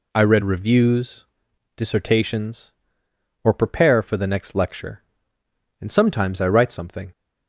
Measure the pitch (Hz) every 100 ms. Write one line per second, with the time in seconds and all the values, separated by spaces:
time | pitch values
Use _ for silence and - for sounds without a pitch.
0 | _ 110 107 107 98 92 104 123 120 120
1 | 123 - _ _ _ _ _ - 117 -
2 | - 110 113 113 107 113 - _ _ _
3 | _ _ _ _ 113 - 113 - 165 120
4 | - 98 98 98 - 98 90 - - 107
5 | _ _ _ _ _ _ _ _ - -
6 | 214 113 95 92 92 107 123 - 87 95
7 | 95 _ _ _